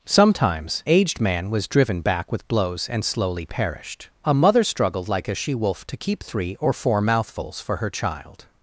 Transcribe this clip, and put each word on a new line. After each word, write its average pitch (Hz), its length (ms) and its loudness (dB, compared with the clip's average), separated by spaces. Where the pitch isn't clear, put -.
Sometimes 98 800 2
aged 175 360 2
man 92 300 0
was 107 180 -2
driven 113 320 2
back 90 320 -2
with - 160 -8
blows 92 400 -2
and 117 160 -4
slowly 90 400 -4
perished; - 640 -6
a 151 80 2
mother 202 320 6
struggled 92 420 -2
like 98 220 -2
a 101 60 -2
she 139 200 -4
wolf 107 320 -2
to - 80 -8
keep 202 260 -4
three 95 360 -4
or 131 160 0
four 107 280 0
mouthfuls 107 600 -2
for 98 160 -4
her 104 120 -4
child. 78 580 -8